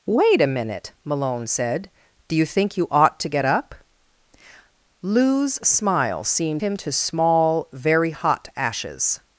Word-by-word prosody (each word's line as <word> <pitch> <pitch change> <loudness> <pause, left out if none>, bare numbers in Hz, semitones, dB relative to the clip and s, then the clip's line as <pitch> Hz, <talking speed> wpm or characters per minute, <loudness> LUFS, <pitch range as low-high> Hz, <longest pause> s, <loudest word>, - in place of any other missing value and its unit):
"Wait 425 -4 +4
a - - +5
minute," 120 -5 -6
Malone 135 -5 -4
said. 125 +11 -2 0.4
"Do 160 - -4
you 160 - +4
think 195 +6 -1
you 175 -3 -1
ought 150 +2 +4
to 165 - -4
get 140 -2 -1
up?" 135 - -1 1.3
Lou's 265 +7 +1
smile 195 -5 +2
seemed 155 -1 +1
him 200 +3 -3
to 155 -6 -8
small, 160 +2 +2
very 160 +5 +1
hot 155 - -2
ashes. - - -2
160 Hz, 140 wpm, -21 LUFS, 140-195 Hz, 1.3 s, a